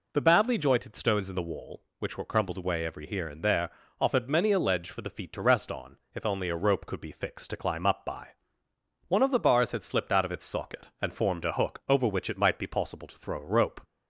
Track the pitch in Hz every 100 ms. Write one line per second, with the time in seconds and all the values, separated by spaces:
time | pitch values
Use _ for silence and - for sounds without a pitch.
0 | _ 147 131 175 226 226 143 123 117 -
1 | 117 107 98 90 85 76 71 - _ _
2 | 104 - 90 110 95 92 90 85 82 80
3 | 76 101 80 76 104 90 85 - _ _
4 | 127 131 117 156 202 196 113 90 85 -
5 | 101 - 90 - 107 120 - 69 64 -
6 | _ 107 110 98 90 85 101 95 - 92
7 | 80 - - - - - 95 82 98 -
8 | - 67 - _ _ _ _ _ _ _
9 | _ 196 262 254 156 123 120 113 - 117
10 | - 98 92 85 - 85 - - - _
11 | 95 - 104 87 85 104 110 - - 139
12 | 120 92 - 95 98 - 92 104 85 80
13 | 73 - - 78 73 110 - - - _